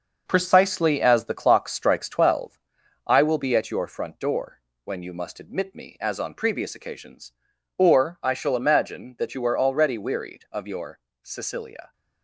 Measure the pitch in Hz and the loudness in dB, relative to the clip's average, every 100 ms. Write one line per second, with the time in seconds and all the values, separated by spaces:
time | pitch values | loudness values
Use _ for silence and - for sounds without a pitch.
0 | _ _ - 180 180 185 196 - 165 143 | _ _ -2 -2 4 4 4 0 0 4
1 | 120 120 110 107 131 110 - - 110 90 | 4 4 2 0 4 4 2 -2 2 2
2 | - - 156 78 50 _ _ _ _ _ | -2 2 2 2 -6 _ _ _ _ _
3 | - 131 151 156 131 117 - 104 87 - | 2 4 4 0 2 0 0 -4 -4 -6
4 | 87 - 139 120 - _ _ _ - 92 | -8 -4 -4 -4 -6 _ _ _ -8 -8
5 | 90 87 87 - 85 143 190 80 69 _ | -8 -8 -10 -10 -10 -8 -8 -10 -18 _
6 | 107 101 82 - 226 147 95 - - 71 | -6 -4 -6 -4 -4 -4 -8 -8 -12 -12
7 | 69 65 - _ _ _ _ - 185 139 | -14 -20 -20 _ _ _ _ 2 6 6
8 | 147 180 131 131 147 123 135 147 107 82 | 4 -2 -4 -2 -2 0 2 2 2 -10
9 | 117 123 117 135 120 120 135 135 151 117 | -14 -8 -6 -2 -2 0 0 2 0 -2
10 | 107 117 67 - _ 107 98 92 76 - | -4 -6 -8 -16 _ -10 -8 -8 -10 -14
11 | _ _ - - 113 113 73 - - _ | _ _ -14 -10 -8 -8 -10 -16 -20 _
12 | _ _ | _ _